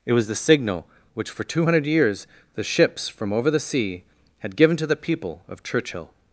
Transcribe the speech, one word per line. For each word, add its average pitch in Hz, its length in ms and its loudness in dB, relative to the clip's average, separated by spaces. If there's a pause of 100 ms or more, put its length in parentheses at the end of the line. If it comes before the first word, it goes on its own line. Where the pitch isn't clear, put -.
It 120 80 2
was 117 140 4
the 107 80 -4
signal 110 520 2 (260)
which 110 160 -6
for - 140 -8
two 165 220 -2
hundred 165 220 2
years 139 420 0 (280)
the 107 80 -4
ships - 460 0
from 101 240 -6
over 120 180 0
the 151 80 0
sea 101 440 -4 (360)
had 101 160 -10
given 160 220 6
to 156 100 -4
the 151 80 2
people 98 540 -6
of 90 140 -14
Churchill. 92 480 -6 (220)